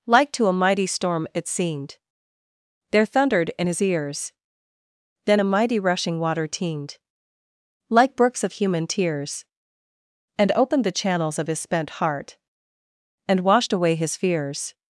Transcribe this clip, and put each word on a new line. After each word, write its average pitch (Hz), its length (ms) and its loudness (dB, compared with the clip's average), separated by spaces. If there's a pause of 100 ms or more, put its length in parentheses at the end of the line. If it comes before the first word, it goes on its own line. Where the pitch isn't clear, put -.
Like 254 280 4
to 226 140 0
a 185 60 2
mighty 185 340 2
storm 170 460 -2
it 165 140 -6
seemed, 151 500 -6 (920)
There 214 140 4
thundered 214 520 2
in 175 100 0
his 175 160 -2
ears: 156 500 -2 (920)
Then 208 140 4
a 202 40 2
mighty 214 360 2
rushing 180 400 -2
water 160 280 -2
teemed 151 520 -8 (920)
Like 247 260 4
brooks 240 280 2
of 190 100 -4
human 175 340 -2
tears, 156 580 -4 (920)
And 202 140 4
opened 262 320 2
the 190 60 0
channels 170 480 -2
of 160 100 -4
his 160 100 -4
spent 160 300 -4
heart, 147 480 -4 (880)
And 190 140 2
washed 196 320 2
away 170 240 2
his 160 180 -4
fears. 151 600 -4 (160)